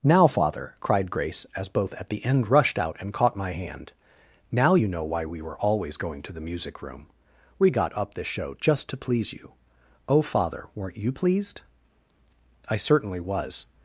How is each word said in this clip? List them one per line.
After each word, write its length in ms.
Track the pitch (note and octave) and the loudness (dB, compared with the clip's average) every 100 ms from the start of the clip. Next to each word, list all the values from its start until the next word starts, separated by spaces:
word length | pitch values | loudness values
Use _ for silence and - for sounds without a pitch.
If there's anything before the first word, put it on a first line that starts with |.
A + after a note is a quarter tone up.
"Now, 220 | C#3 F3+ | 6 8
Father," 500 | E3 - D2+ B1 C2 _ | 6 6 -2 -2 -12 _
cried 300 | - G2+ F#2 | 0 0 2
Grace 340 | - D2 - - - | -4 -2 -4 -6 -8
as 120 | F#2 | -4
both 240 | G#2+ F#2+ | -2 -2
at 140 | - - | -6 -8
the 160 | G#2+ | -4
end 280 | A#2+ C3+ G#2 | 0 0 4
rushed 260 | C#3 C#3 - | 4 4 -2
out 180 | E2 - | -4 -6
and 140 | G2 | -10
caught 220 | - B2 G2+ | 2 2 2
my 140 | F#2+ | -6
hand, 420 | E2+ E2+ C#2+ - _ _ _ _ _ _ | -4 -8 -10 -14 _ _ _ _ _ _
"now 240 | A#2+ C#3 | 2 4
you 140 | F#3+ G#2+ | 4 2
know 180 | F2 D#2 | 0 -2
why 180 | E2 | -2
we 160 | D#2+ E2 | -4 -8
were 180 | D#2+ - | -10 -2
always 380 | G#2 G#2+ D#2+ - | 0 2 -2 -4
going 260 | F2+ C#2+ | -6 -6
to 100 | D2 | -10
the 120 | E2 D#2+ | -10 -6
music 360 | F2 - - | -6 -8 -8
room. 260 | C#2+ B1 - _ _ _ _ _ | -12 -12 -18 _ _ _ _ _
We 120 | F#3+ | 4
got 260 | B2 E2+ - | 4 0 -2
up 180 | G#2 | -4
this 140 | F2+ F2+ | -6 -6
show 280 | - D2+ - | -6 -8 0
just 340 | - D3 - | 2 2 -2
to 80 | B2+ | -8
please 340 | - A#2+ G#2+ | -2 -2 -2
you. 220 | - - _ _ _ _ _ - | -8 -18 _ _ _ _ _ 2
Oh, 140 | D3 | 2
Father, 460 | D3+ A2+ E2+ - - A2 | 4 0 0 -4 -12 -8
weren't 220 | F#2+ - | -8 -4
you 160 | G#2+ | -4
pleased?" 480 | C3 F3+ F#3+ G3+ - _ _ _ _ _ _ _ _ _ _ - | 0 0 0 -2 -12 _ _ _ _ _ _ _ _ _ _ -6
"I 80 | A2 | -2
certainly 460 | - D3 G#2+ F#2 | 4 2 2 -6
was. 460 | E2+ F#2+ C2+ - - _ | -4 -4 -4 -8 -10 _